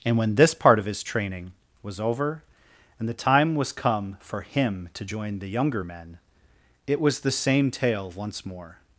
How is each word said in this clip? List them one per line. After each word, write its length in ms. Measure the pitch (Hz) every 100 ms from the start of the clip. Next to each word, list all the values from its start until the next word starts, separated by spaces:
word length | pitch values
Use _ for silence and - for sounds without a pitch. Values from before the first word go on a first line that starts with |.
And 120 | 120 117
when 180 | 110
this 180 | 107 143
part 260 | - 135 107
of 60 |
his 180 | 101 101
training 500 | - 117 98 92 90 - _ _
was 180 | 104 95
over, 440 | 113 117 147 156 _ _ _ - _ _
and 100 | 113
the 60 |
time 420 | 117 131 139 156 151
was 160 | 131
come 460 | - 127 107 98 98
for 220 | - 104
him 460 | - 143 123 95 87
to 120 | -
join 360 | 95 107 107 101
the 100 | 98
younger 340 | 110 147 113
men, 360 | 87 85 85 87 _ _ _ _ _ _ -
it 140 | 143
was 200 | 147 127
the 100 | 139
same 400 | - - 139 139
tale 400 | - 127 107 95
once 300 | 85 107 -
more. 340 | 95 90 82 - _